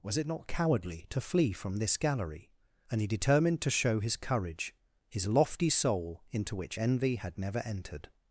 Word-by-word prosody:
Was 100 +6 +1
it 155 -1 -1
not 160 -1 -6
cowardly 90 - -1
to 130 - -3
flee 170 - +2
from 95 +2 -6
this 110 0 +5
gallery? 115 - -3 0.4
And 110 - -1
he 105 - -1
determined 145 - +3
to 145 - +2
show 115 -4 +2
his 110 +2 +3
courage, 90 -11 -4 0.3
his 100 -2 -1
lofty 155 +8 +3
soul, 85 - +3
into 105 -2 -4
which 90 +2 -7
envy 125 +2 +1
had 90 -4 -9
never 100 +5 -4
entered. 105 -6 -9
110 Hz, 180 wpm, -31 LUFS, 95-140 Hz, 0.4 s, this